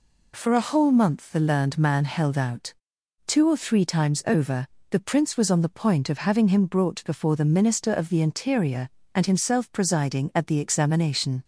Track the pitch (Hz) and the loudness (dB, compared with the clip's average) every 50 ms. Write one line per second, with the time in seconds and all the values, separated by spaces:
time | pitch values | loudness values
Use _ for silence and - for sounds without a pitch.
0 | _ _ _ _ _ _ - - - 233 233 240 220 - - 302 302 294 262 233 | _ _ _ _ _ _ -18 -6 -2 0 0 0 0 0 0 2 4 4 4 4
1 | 220 170 143 - - - - 160 156 151 147 143 139 139 - 156 156 147 143 143 | 4 2 0 -4 -8 -6 -2 0 0 2 2 2 0 0 0 0 0 2 2 0
2 | 147 139 - - 156 143 139 143 131 123 120 - - - - _ _ _ _ _ | -2 -2 -2 -2 -2 0 0 -2 -4 -4 -6 -10 -14 -18 -18 _ _ _ _ _
3 | _ _ _ _ _ - - 294 302 330 311 - - - 226 208 180 - - 160 | _ _ _ _ _ -2 2 2 4 4 2 0 -2 0 2 2 2 2 0 0
4 | 151 147 147 - - - 190 160 139 139 131 127 131 _ - - - _ - 202 | 2 2 0 -2 -2 0 0 0 0 -2 -4 -6 -6 _ -14 -20 -10 _ -4 -4
5 | - - - 285 302 - - - 220 180 185 170 165 160 _ - - 226 185 143 | -4 0 0 0 0 0 0 -2 0 2 2 2 0 -2 _ -2 0 0 0 0
6 | 131 - 147 - - 190 208 233 220 190 190 202 196 175 - 185 190 165 - - | 0 -2 -4 -2 -2 0 2 2 2 4 4 2 2 2 0 0 0 0 -2 -6
7 | - - 151 - - 160 156 151 151 151 156 185 208 226 220 - - 226 208 - | -8 -8 -6 -2 0 -2 0 2 2 2 2 4 2 2 0 -2 -2 -2 -2 -2
8 | 165 165 185 160 160 156 - - - 262 277 240 175 139 127 123 127 - - - | -2 -2 -2 0 0 -2 -4 -4 -4 -2 0 0 0 -2 -2 -4 -6 -8 -12 -20
9 | - _ _ 196 170 190 190 175 - - 247 254 233 _ - - 190 165 180 156 | -20 _ _ -2 0 0 0 0 0 -2 -2 -2 -2 _ -4 -4 -2 0 0 0
10 | 143 135 139 135 135 165 _ 170 160 - 160 147 147 - - - 151 147 156 165 | 0 -2 -2 -4 -4 -2 _ -4 -2 0 -2 -2 -2 -2 0 0 2 2 2 0
11 | 170 151 131 - - 139 131 131 - | 0 0 -2 -4 -4 -4 -4 -4 -6